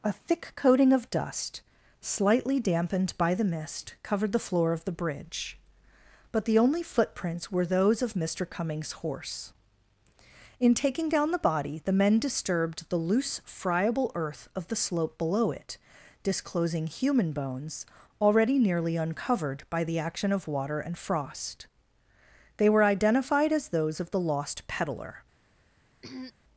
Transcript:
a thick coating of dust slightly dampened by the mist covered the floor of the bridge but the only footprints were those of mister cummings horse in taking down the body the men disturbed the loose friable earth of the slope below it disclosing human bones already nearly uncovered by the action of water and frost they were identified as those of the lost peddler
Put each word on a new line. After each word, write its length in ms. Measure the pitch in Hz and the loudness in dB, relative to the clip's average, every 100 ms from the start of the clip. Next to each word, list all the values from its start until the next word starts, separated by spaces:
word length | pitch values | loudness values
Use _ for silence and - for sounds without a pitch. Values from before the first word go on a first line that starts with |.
a 100 | 214 | -2
thick 400 | - - 339 - | -4 -2 -4 -4
coating 380 | - 269 254 269 | 2 4 6 6
of 180 | 262 220 | 6 2
dust 500 | 160 - - - - _ _ _ _ | -4 -4 -8 -10 -12 _ _ _ _
slightly 600 | - - 202 247 - 269 | -8 0 4 4 2 0
dampened 540 | 208 170 175 185 190 - | 2 0 0 0 -2 0
by 160 | 170 | 0
the 80 | 185 | 2
mist 500 | 208 165 156 - - - | 0 -2 -6 -12 -14 -18
covered 300 | - 202 208 | -4 -2 0
the 80 | 226 | -2
floor 340 | - 180 165 | 0 0 2
of 100 | 165 | 0
the 80 | - | -4
bridge 680 | 170 170 139 - - - - _ _ _ - - - _ | -4 -6 -6 -10 -10 -10 -14 _ _ _ -20 -20 -20 _
but 140 | 220 | -2
the 120 | 220 220 | 4 4
only 240 | 247 330 | 4 2
footprints 720 | 339 - - - 175 170 - | 0 0 0 -2 -6 -6 -2
were 160 | 180 175 | -2 2
those 340 | 185 196 226 | 4 4 4
of 140 | 240 | 0
mister 280 | 185 160 - | -2 -4 -4
cummings 500 | 180 - 165 156 156 | -8 -4 -6 -4 -8
horse 600 | - 160 131 - - - _ _ _ _ _ _ _ - - - _ | -8 -8 -8 -10 -12 -14 _ _ _ _ _ _ _ -20 -20 -20 _
in 140 | 240 | 4
taking 340 | 240 277 262 320 | 4 2 0 0
down 220 | 302 302 | 2 2
the 160 | 349 | 2
body 380 | 170 160 143 151 | 2 0 -4 -6
the 80 | - | 0
men 240 | 190 202 220 | 2 4 4
disturbed 720 | 208 - - 170 165 - - | 2 -4 -2 0 -2 -4 -4
the 80 | 175 | -2
loose 440 | 165 226 277 - | 0 0 -2 -10
friable 680 | - - 185 175 208 240 262 | -12 -8 -2 0 0 0 -2
earth 340 | 175 156 143 - | -2 -6 -8 -10
of 140 | 185 165 | -10 -6
the 60 | |
slope 440 | 220 - 170 160 - | -4 -2 -2 -2 -2
below 320 | 165 202 208 | -2 0 0
it 260 | - - - _ - - _ | -2 -12 -18 _ -20 -20 _
disclosing 640 | - - - 175 170 160 156 | -4 -4 -4 -2 0 -2 -6
human 440 | - 269 277 170 | -2 2 2 2
bones 540 | 147 135 127 151 - - - - _ | -2 -4 -6 -10 -12 -16 -20 -20 _
already 380 | 208 214 226 277 | 4 4 4 4
nearly 400 | 214 170 165 165 | 4 2 0 -2
uncovered 680 | 160 160 - 233 147 139 - | -2 -4 -2 0 0 -6 -6
by 140 | 170 | -4
the 160 | 165 165 | -2 -2
action 320 | 160 - 196 | -4 -2 -2
of 160 | 196 160 | -2 -2
water 320 | 143 139 151 | -4 -4 -4
and 180 | - 170 | -6 -10
frost 720 | - 170 143 - - - - _ _ _ _ _ _ - _ - | -2 -2 -2 -10 -12 -14 -20 _ _ _ _ _ _ -20 _ 2
they 120 | 208 | 4
were 140 | 214 | 6
identified 720 | 208 196 208 247 262 285 302 | 4 4 2 2 2 2 2
as 140 | 302 - | 0 0
those 320 | 165 156 160 | -2 -2 -4
of 100 | 170 | -4
the 100 | 190 | -2
lost 480 | 170 143 143 - - | 0 -2 -4 -10 -10
peddler 540 | - 160 110 113 - _ _ _ _ _ _ _ _ - 262 254 _ _ | -6 -6 -6 -10 -14 _ _ _ _ _ _ _ _ -16 -14 -14 _ _